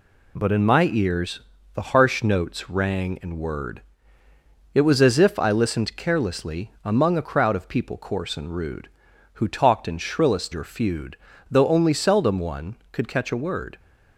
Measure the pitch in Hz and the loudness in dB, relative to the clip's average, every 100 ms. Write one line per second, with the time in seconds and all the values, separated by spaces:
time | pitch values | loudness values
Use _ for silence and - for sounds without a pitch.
0 | _ _ _ - 104 104 104 135 170 113 | _ _ _ -4 0 2 4 4 4 2
1 | 95 87 87 - - _ - - - 131 | 0 0 -4 -8 -18 _ -14 -12 0 4
2 | 131 - 110 98 85 - - 92 98 95 | 4 2 0 0 0 -8 -6 -2 -2 -2
3 | 92 92 90 82 80 76 65 57 - _ | -4 -6 -8 -8 -6 -6 -8 -12 -20 _
4 | _ _ _ _ _ _ _ 143 151 131 | _ _ _ _ _ _ _ 2 4 6
5 | 135 120 202 - 107 107 117 - 107 - | 6 6 2 4 0 2 0 0 -4 -4
6 | - 170 104 - - 80 104 _ 107 113 | -4 -2 -2 -6 -8 -8 -10 _ -2 0
7 | 160 170 - 151 113 101 - 127 - - | 2 0 -2 0 0 0 -2 -4 -4 -12
8 | - 95 87 - 76 85 78 50 50 _ | -8 -8 -6 -8 -8 -6 -6 -8 -16 _
9 | _ _ _ - 110 - 131 110 - 82 | _ _ _ -4 -4 2 2 2 -4 -8
10 | - - 156 92 - 85 71 - 107 82 | -6 0 2 0 -4 -10 -12 -4 -2 -2
11 | 65 - - - - 131 139 165 165 147 | -8 -18 -20 -20 0 2 4 4 2 2
12 | - 208 127 95 85 71 80 120 _ - | 2 2 2 -2 -4 -8 -12 -14 _ -8
13 | 113 135 - 120 156 143 - - _ _ | -4 -4 -4 -6 -6 -8 -10 -16 _ _
14 | _ | _